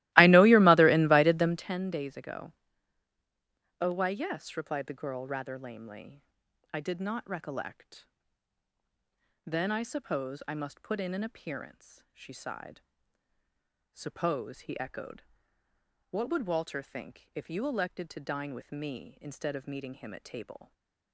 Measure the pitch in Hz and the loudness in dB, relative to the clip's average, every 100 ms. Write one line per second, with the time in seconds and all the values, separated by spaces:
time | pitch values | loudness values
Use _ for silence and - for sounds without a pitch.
0 | _ - 175 180 214 226 185 160 160 160 | _ 8 10 10 10 10 10 10 8 6
1 | 156 151 156 165 170 170 - 185 190 165 | 6 6 6 4 0 -2 -6 -8 -6 -8
2 | 139 139 - - - _ _ _ _ _ | -10 -12 -12 -12 -14 _ _ _ _ _
3 | _ _ _ _ _ _ _ _ 180 180 | _ _ _ _ _ _ _ _ -4 -2
4 | 185 202 370 160 - - 151 147 135 131 | -4 -4 -6 -8 -10 -10 -6 -8 -8 -8
5 | 147 127 131 135 131 131 131 110 113 104 | -8 -8 -8 -8 -8 -12 -12 -14 -14 -16
6 | - 143 _ _ _ _ _ 156 151 175 | -18 -20 _ _ _ _ _ -8 -6 -6
7 | 196 226 - 175 156 131 - - _ - | -6 -8 -8 -10 -8 -8 -10 -14 _ -20
8 | _ _ _ _ _ _ _ _ _ _ | _ _ _ _ _ _ _ _ _ _
9 | _ _ _ _ - 160 190 214 233 294 | _ _ _ _ -8 -4 -2 -4 -4 -8
10 | - 147 131 143 - 151 147 - - 208 | -4 -4 -4 -10 -10 -8 -8 -12 -8 -6
11 | 185 190 220 - - 135 - - - - | -6 -6 -8 -10 -10 -10 -12 -20 -20 -20
12 | _ _ - 131 - - - - _ _ | _ _ -18 -14 -12 -12 -16 -20 _ _
13 | _ _ _ _ _ _ _ _ _ - | _ _ _ _ _ _ _ _ _ -14
14 | - - 170 143 113 131 - - 131 - | -14 -4 -2 -2 -6 -12 -10 -8 -8 -10
15 | - - _ _ _ _ _ _ _ _ | -14 -16 _ _ _ _ _ _ _ _
16 | _ 190 247 330 185 165 165 143 - 127 | _ -6 -4 -4 -2 -4 -4 -10 -10 -12
17 | 92 - _ - - 170 277 233 180 - | -12 -20 _ -12 -8 -6 -4 -4 -4 -6
18 | 170 - 139 143 143 123 - 147 147 120 | -12 -10 -8 -8 -8 -10 -12 -10 -8 -10
19 | 76 - 147 - 147 143 139 139 131 131 | -14 -16 -16 -8 -8 -8 -10 -10 -10 -14
20 | 110 107 - 123 101 - - _ _ _ | -14 -14 -12 -14 -14 -18 -20 _ _ _
21 | _ | _